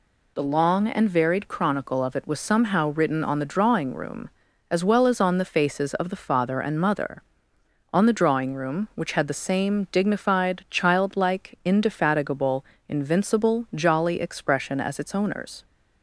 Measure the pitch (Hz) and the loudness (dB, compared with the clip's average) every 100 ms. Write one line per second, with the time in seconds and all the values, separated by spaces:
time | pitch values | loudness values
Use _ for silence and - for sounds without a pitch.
0 | _ _ _ - 143 151 165 190 214 - | _ _ _ -6 -2 2 4 2 0 2
1 | 220 175 160 185 - - 165 139 - 131 | 2 4 2 0 -4 -2 0 -2 -2 -2
2 | 131 139 - 151 - 214 233 190 151 151 | -2 -4 -4 -6 2 2 4 2 0 0
3 | 156 156 147 147 147 185 220 226 135 85 | 0 0 -2 -2 -2 0 2 2 -2 -6
4 | - - - _ _ _ _ 170 185 233 | -10 -10 -14 _ _ _ _ -2 2 4
5 | 254 240 190 180 185 160 147 - 143 - | 4 2 0 0 0 0 0 -2 -4 -4
6 | 175 196 - 131 123 131 - 151 190 208 | -6 -8 -2 -2 0 -4 -4 -2 0 -2
7 | - - _ _ _ _ _ _ _ 170 | -6 -10 _ _ _ _ _ _ _ 2
8 | 226 214 170 135 131 135 131 160 214 - | 4 4 2 2 -2 -6 -6 -6 -6 -6
9 | 165 - 143 147 - 185 196 202 190 185 | -2 0 -2 -4 -2 0 0 -2 0 0
10 | 196 208 - 190 185 185 - - 180 180 | 0 0 0 0 0 -4 -8 0 2 4
11 | 196 190 185 190 - - 175 196 208 - | 2 0 0 0 -8 -6 0 2 2 0
12 | 156 151 147 139 135 131 _ _ - 147 | 2 2 0 -2 -2 -2 _ _ -6 -4
13 | 139 175 202 220 226 226 233 156 170 160 | 0 0 2 0 2 0 -4 -2 2 2
14 | 170 175 - - - 135 - 135 123 127 | 0 -2 -6 -6 -2 -2 0 -4 -4 -6
15 | 139 196 202 - - - _ _ _ _ | -6 -2 -2 -4 -10 -16 _ _ _ _